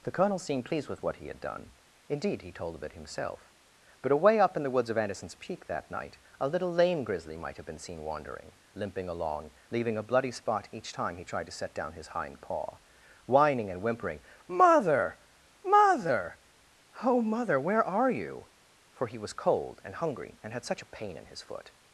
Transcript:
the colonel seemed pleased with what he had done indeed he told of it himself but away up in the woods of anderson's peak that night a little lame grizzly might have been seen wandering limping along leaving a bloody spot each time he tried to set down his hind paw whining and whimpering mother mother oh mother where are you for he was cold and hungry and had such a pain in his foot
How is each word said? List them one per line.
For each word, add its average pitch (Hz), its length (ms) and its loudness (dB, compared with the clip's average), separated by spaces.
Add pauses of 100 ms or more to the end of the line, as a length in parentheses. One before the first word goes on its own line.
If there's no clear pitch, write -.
the - 80 -4
colonel 190 280 2
seemed 135 260 -2
pleased 151 240 -4
with 95 140 -6
what 82 140 -2
he 73 100 -12
had 64 120 -10
done - 340 -10 (360)
indeed 147 320 -2
he 95 100 -12
told 85 220 -8
of 71 100 -12
it 76 100 -10
himself - 580 -8 (500)
but 131 100 0
away 196 280 8
up 190 180 4
in 156 60 0
the 139 80 0
woods 123 180 2
of 110 80 0
anderson's 101 380 -4
peak - 320 -12
that 80 240 -6
night 71 260 -8 (220)
a 135 80 0
little 175 260 -2
lame 175 300 4
grizzly 82 340 -4
might 78 200 -8
have 107 100 -14
been 80 100 -10
seen 82 240 -12
wandering 76 520 -8 (200)
limping 95 340 -6
along 78 440 -4 (180)
leaving 117 300 0
a 107 40 -6
bloody 123 280 2
spot 110 400 -2
each 110 200 -12
time 98 260 -4
he 90 60 -12
tried 87 220 -4
to 92 80 -12
set - 220 -8
down 80 180 -6
his 82 160 -14
hind 71 320 -8
paw - 380 -6 (480)
whining 127 440 6
and 90 120 -6
whimpering 104 400 -2 (260)
mother 180 720 4 (440)
mother 254 760 4 (680)
oh 247 160 4
mother 214 400 2
where 196 240 2
are 220 260 2
you 76 360 -4 (480)
for 131 120 0
he 113 120 -10
was 104 160 -8
cold 82 500 0
and 95 120 -10
hungry - 460 -6
and 110 120 -10
had 123 100 -8
such - 180 -4
a - 40 -16
pain 92 320 -10
in 53 80 -16
his - 160 -16
foot - 300 -14 (220)